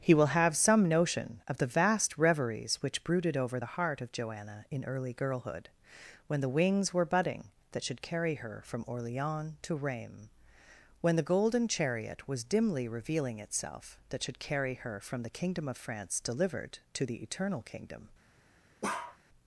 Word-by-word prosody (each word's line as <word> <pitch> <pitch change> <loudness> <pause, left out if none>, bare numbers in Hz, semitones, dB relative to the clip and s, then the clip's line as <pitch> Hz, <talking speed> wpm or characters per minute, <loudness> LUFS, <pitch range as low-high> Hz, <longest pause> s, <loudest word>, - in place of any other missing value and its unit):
he 170 - +10
will 150 -1 +8
have 165 +1 +5
some 215 -1 +8
notion 160 -9 +2
of 145 - -4
the 145 - +1
vast 170 - +4
reveries 135 -9 +3
which 140 - -2
brooded 170 -3 +1
over 125 -1 -1
the 120 -1 -7
heart 165 -7 -1
of 125 -1 -9
Joanna 105 -2 -8
in 135 -4 -5
early 130 -1 -4
girlhood, 130 0 -4 0.6
when 150 -1 0
the 135 -1 0
wings 185 +6 +3
were 175 -1 +4
budding 170 -8 +1 0.3
that 125 - -4
should 125 -3 -4
carry 165 -2 -1
her 115 -6 -10
from 120 -2 -7
Orleans 140 +7 -4
to 170 - -3
Rheims; 115 -7 -6 0.7
when 170 0 +4
the 165 -1 +1
golden 225 +6 +4
chariot 120 - -2
was 130 -4 -3
dimly 205 - +2
revealing 115 +1 -3
itself 105 - -5
that - - -5
should - - -4
carry 135 -3 -1
her 110 -5 -8
from 120 +4 -6
the 115 - -11
kingdom 180 -3 -3
of 125 - -5
France 105 -7 -4
Delivered 180 +11 -2
to 140 - -1
the 120 -4 -7
eternal 190 - -3
kingdom. - - -14
140 Hz, 165 wpm, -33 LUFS, 120-170 Hz, 0.7 s, he